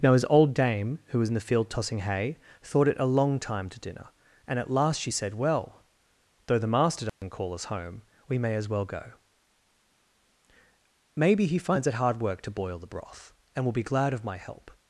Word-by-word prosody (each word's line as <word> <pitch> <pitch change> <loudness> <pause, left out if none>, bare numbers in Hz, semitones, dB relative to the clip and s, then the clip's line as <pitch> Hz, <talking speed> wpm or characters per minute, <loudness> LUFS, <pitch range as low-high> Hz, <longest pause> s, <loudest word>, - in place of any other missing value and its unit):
Now, 130 -2 +8
his 125 -1 +6
old 150 -3 +7
dame, 120 +2 +1
who 120 - -1
was 115 -1 +2
in 115 - -1
the 110 - -1
field 115 +1 +1
tossing 110 -2 -3
hay, 100 +9 -3 0.2
thought 145 0 +3
it 145 - +2
a 135 - +2
long 135 +1 +3
time 100 -6 -5
to - - -16
dinner, - - -13 0.4
and 130 - -2
at 120 +1 -4
last 145 +4 +3
she 120 - -3
said: 105 -3 -2
"Well! 150 +7 -1 0.6
though 120 - +3
the 110 0 -1
master 155 0 +3
doesn't 95 -4 -9
call 90 -2 -5
us 85 - -7
home, 95 +1 -9 0.3
we 130 -3 0
may 115 -2 -1
as 105 -1 -3
well 105 -2 -1
go. 95 - -10 2.0
Maybe 200 +7 +5
he 180 +1 +1
finds 175 -4 0
it - - +2
hard 120 0 +1
work 95 -5 -3
to - - -8
boil 95 -4 -6
the 90 - -16
broth, - - -14 0.2
and 130 - -1
will 125 - +1
be 120 - -1
glad 135 +2 +1
of 125 -4 -4
my 105 -4 -7
help." 95 - -16
120 Hz, 215 wpm, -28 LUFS, 105-135 Hz, 2.0 s, Now